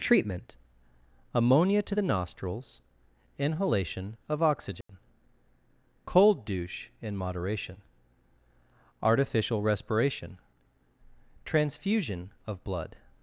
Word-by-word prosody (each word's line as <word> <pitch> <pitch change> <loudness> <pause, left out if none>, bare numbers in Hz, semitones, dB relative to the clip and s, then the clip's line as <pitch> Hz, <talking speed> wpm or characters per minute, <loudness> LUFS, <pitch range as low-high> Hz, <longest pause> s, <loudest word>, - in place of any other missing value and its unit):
Treatment. 105 - +2 0.8
Ammonia 155 - +5
to 200 - -4
the 210 - +2
nostrils, 95 - -3 0.6
inhalation 115 - -1
of 150 +1 -1
oxygen, 120 - 0 1.1
cold 195 - +6
douche 90 -4 -5
in 105 -2 -5
moderation, 95 +1 -4 1.2
artificial 115 -2 +3
respiration, 110 0 0 1.0
transfusion 150 - 0 0.2
of 100 -4 -7
blood. 90 -5 -5
110 Hz, 75 wpm, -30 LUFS, 95-150 Hz, 1.2 s, cold